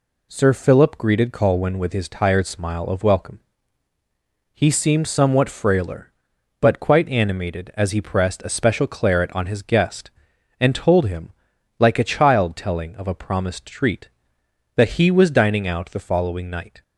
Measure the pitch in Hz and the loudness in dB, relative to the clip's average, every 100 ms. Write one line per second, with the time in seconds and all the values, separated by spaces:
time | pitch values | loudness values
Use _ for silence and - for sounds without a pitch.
0 | _ _ _ - 135 123 - 131 147 - | _ _ _ 2 2 2 4 6 4 0
1 | 110 107 120 - 101 92 92 95 90 101 | 0 2 0 0 0 0 -2 -4 -4 -6
2 | 87 - 98 95 92 - 85 85 - 92 | -8 -2 0 2 0 -8 -8 -6 -6 -2
3 | 107 95 - - _ _ _ _ _ _ | 2 0 -2 -20 _ _ _ _ _ _
4 | _ _ _ _ _ _ 151 143 156 151 | _ _ _ _ _ _ 0 0 -2 -2
5 | 156 - 139 131 131 - 104 95 90 - | -2 0 2 2 0 -2 -2 0 -4 -12
6 | - _ _ _ _ _ - - - 151 | -16 _ _ _ _ _ 0 0 2 2
7 | - 127 104 92 87 87 90 - 101 104 | 2 -2 -2 -2 -6 -10 -12 -4 -2 -2
8 | - 101 92 - 90 - 113 110 143 - | -2 0 0 -4 -10 0 0 0 -4 -2
9 | 104 87 90 92 90 104 - 113 90 - | 0 0 -2 -4 -6 -8 -2 0 0 -6
10 | - _ _ _ _ _ 127 131 - 180 | -20 _ _ _ _ _ -2 0 2 2
11 | 113 85 82 _ _ _ _ _ 117 - | 2 -6 -12 _ _ _ _ _ 2 2
12 | 113 - 147 120 87 82 101 85 82 98 | -4 2 4 4 0 -4 -6 -6 -8 -10
13 | 95 90 - 95 92 - - - 131 85 | -8 -8 -6 -6 -6 -10 -18 -4 -2 -2
14 | - _ _ _ _ _ _ - - - | -14 _ _ _ _ _ _ 0 0 4
15 | 175 180 185 127 107 104 95 85 87 98 | 2 4 4 4 2 0 -4 -6 -6 -12
16 | - 87 90 87 90 87 90 - _ | -4 -2 -2 -6 -8 -10 -12 -20 _